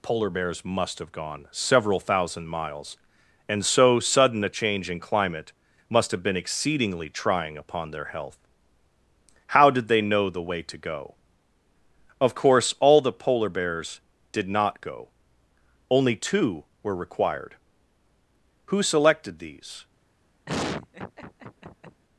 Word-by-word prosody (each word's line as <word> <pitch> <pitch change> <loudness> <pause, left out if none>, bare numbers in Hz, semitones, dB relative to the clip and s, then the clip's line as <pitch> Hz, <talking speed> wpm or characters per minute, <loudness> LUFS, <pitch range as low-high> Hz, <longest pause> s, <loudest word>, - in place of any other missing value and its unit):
Polar 110 -4 -2
bears 90 -2 -5
must 90 -1 -4
have - - -12
gone 75 -2 -11
several - - +2
thousand 85 -1 -2
miles, 80 -3 -9 0.5
and 105 -2 -2
so 125 -2 +6
sudden 120 -4 +4
a 100 - 0
change 100 -3 -2
in 85 -1 -6
climate 90 -6 -3 0.4
must - - +2
have 90 - -5
been 100 -3 -1
exceedingly 95 - -2
trying 75 +1 -3
upon 80 +2 -9
their 75 - -9
health. - - -12 1.0
How 145 0 +8
did 125 -4 -1
they 115 -1 +4
know 105 -2 +1
the 90 -1 -8
way 85 -1 -7
to - - -13
go? - - -10 1.0
Of - - +3
course, 125 -4 +4
all 145 +2 +8
the - - -1
polar 120 -5 -1
bears 85 -4 -5 0.3
did 105 -3 -3
not 105 +1 -1
go. - - -13 0.8
Only 130 -2 +3
two 100 - -2 0.2
were - - -4
required. - - -4 1.1
Who 195 +1 -1
selected 155 - +3
these? 80 -4 -15
100 Hz, 125 wpm, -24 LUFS, 85-120 Hz, 1.1 s, How